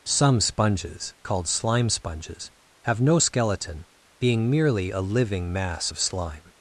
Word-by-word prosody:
Some 135 -6 +4
Sponges, 105 -1 -1
called 90 -3 -4
Slime 115 +6 +1
Sponges, 80 -5 -5 0.3
have 120 -1 0
no 155 +7 +5
skeleton, 100 - 0 0.3
being 120 -1 +1
merely 135 -11 +1
a 95 -1 -4
living 100 -4 -2
mass 90 -3 -3
of - - -10
slime. 85 -2 -3
100 Hz, 135 wpm, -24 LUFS, 90-120 Hz, 0.3 s, no